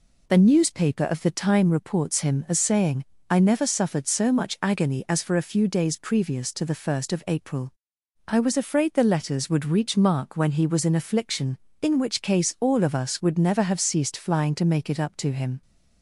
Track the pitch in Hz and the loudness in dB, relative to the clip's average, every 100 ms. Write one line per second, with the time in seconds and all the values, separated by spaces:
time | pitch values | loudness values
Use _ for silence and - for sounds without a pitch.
0 | _ _ _ 185 202 302 330 - 160 - | _ _ _ 6 8 6 4 2 0 0
1 | 151 160 175 - 190 202 185 160 - 185 | -2 0 -2 -2 0 2 4 0 0 -4
2 | 147 - 147 139 147 170 - 208 180 135 | -2 -2 -2 -2 -2 -2 0 0 0 -2
3 | - - _ 180 190 233 277 - 185 156 | -8 -20 _ 4 4 2 -2 -2 -2 -2
4 | - - 220 254 - - 190 202 151 131 | -4 -2 0 0 -2 -4 -4 0 0 -2
5 | - 170 - 175 - 208 214 185 160 - | -2 -4 0 -2 0 -2 0 0 -2 -4
6 | - 226 180 131 127 - 160 151 - 139 | -2 -2 0 -4 -6 -6 -4 -4 -2 -4
7 | 135 165 - 160 - 139 131 _ _ _ | -4 -6 -4 -6 -4 -8 -8 _ _ _
8 | _ _ - 226 240 254 - 294 311 - | _ _ -2 0 2 -2 -2 0 0 2
9 | 226 165 - 135 135 156 147 180 226 196 | 2 2 0 -6 0 -2 2 0 0 2
10 | 196 151 135 160 156 147 160 160 165 165 | 2 2 -4 -2 0 0 0 0 2 0
11 | - 220 - - 135 131 - _ 311 294 | 0 -4 -4 -4 -4 -6 -14 _ 0 0
12 | 247 - - 190 170 - 254 269 170 139 | 0 -4 0 0 0 -2 0 2 2 0
13 | 127 - 175 165 170 208 185 190 - 170 | -4 -2 -2 2 2 2 0 -2 -2 -2
14 | 139 - - 160 151 147 170 156 - 151 | -4 -6 -2 0 0 0 0 0 -2 -4
15 | 151 - 147 131 131 127 _ _ _ _ | -4 -4 -6 -4 -6 -6 _ _ _ _